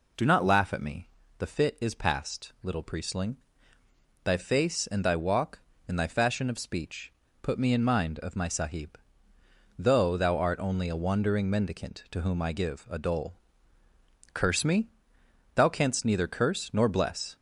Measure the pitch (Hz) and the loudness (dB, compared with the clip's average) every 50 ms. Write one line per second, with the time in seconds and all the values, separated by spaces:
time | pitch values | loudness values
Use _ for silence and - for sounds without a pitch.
0 | _ _ _ - 113 139 180 - 90 95 98 101 98 - - - - 76 - 98 | _ _ _ 0 2 4 4 4 6 6 6 6 4 2 -4 -6 -6 -8 -8 -8
1 | - - _ _ - _ _ _ - - - - 151 147 - _ 117 113 - _ | -12 -16 _ _ -20 _ _ _ -8 -6 0 0 0 0 0 _ -4 -4 -4 _
2 | - 90 71 67 - - - - - - - _ - 92 85 80 78 - - 82 | 0 0 0 0 -4 -10 -12 -12 -14 -20 -20 _ -8 -6 -6 -6 -6 -6 -8 -8
3 | 80 - - 92 95 107 139 - _ _ _ _ _ _ - _ _ _ _ _ | -6 -6 -6 -4 -4 -4 -6 -10 _ _ _ _ _ _ -20 _ _ _ _ _
4 | _ _ _ _ _ 101 92 87 - - 127 135 160 170 - - - - 101 101 | _ _ _ _ _ 0 0 0 0 0 0 0 0 0 -2 -6 -6 -4 -4 0
5 | 90 90 87 82 80 90 98 117 151 - - - _ _ _ _ _ - 90 87 | 2 2 2 2 2 0 0 0 0 -2 -10 -20 _ _ _ _ _ -4 -2 -2
6 | 82 82 - 117 117 123 - - 131 127 120 - - - - 87 78 - - - | -2 -2 0 0 0 0 0 -2 -4 -4 -4 -6 -8 -6 -6 -6 -6 -8 -12 -16
7 | - - _ _ _ _ _ _ - - - - 127 127 123 120 117 123 123 110 | -16 -16 _ _ _ _ _ _ -4 -4 -2 0 2 2 2 4 4 2 2 2
8 | 85 80 80 - - 80 - 98 87 85 - - 82 76 82 82 73 - - - | 0 -2 -4 -6 -8 -6 -4 -4 -4 -4 -2 -4 -4 -4 -4 -8 -10 -10 -16 -20
9 | _ _ _ _ _ _ - _ _ _ - _ _ _ _ - 90 120 135 123 | _ _ _ _ _ _ -20 _ _ _ -20 _ _ _ _ 0 2 4 6 6
10 | 95 87 87 87 90 87 87 76 87 87 87 - 95 95 95 92 90 87 82 82 | 4 4 2 2 2 2 4 2 2 0 0 0 -2 -2 0 0 0 -2 -2 -2
11 | 85 92 98 104 101 104 101 104 98 95 101 104 101 85 82 - - - - - | 0 0 0 2 2 2 0 0 0 0 0 0 0 -2 -4 -8 -10 -12 -12 -16
12 | - _ - 92 82 95 90 85 82 82 80 78 90 82 69 - - - 82 80 | -18 _ -6 -2 0 0 0 0 0 -2 0 -2 -2 -2 -4 -8 -10 -10 -10 -4
13 | 78 87 85 80 71 - - _ _ _ _ _ _ _ _ _ _ _ _ _ | -2 -2 -2 -2 -4 -8 -12 _ _ _ _ _ _ _ _ _ _ _ _ _
14 | _ _ _ _ - - _ - - 92 87 - - 151 170 208 220 - _ _ | _ _ _ _ -20 -14 _ 0 2 2 2 2 2 2 2 2 0 -2 _ _
15 | _ _ _ _ _ _ _ _ _ _ _ - 135 160 - - 147 131 123 - | _ _ _ _ _ _ _ _ _ _ _ 4 4 4 4 2 0 0 0 0
16 | - 117 104 90 87 82 - - 120 143 196 - - - - 104 120 110 90 95 | 0 0 2 2 0 -2 0 0 0 0 0 -4 -8 -2 2 2 2 4 4 2
17 | 85 - - - - - - _ | 0 0 -2 -8 -10 -12 -12 _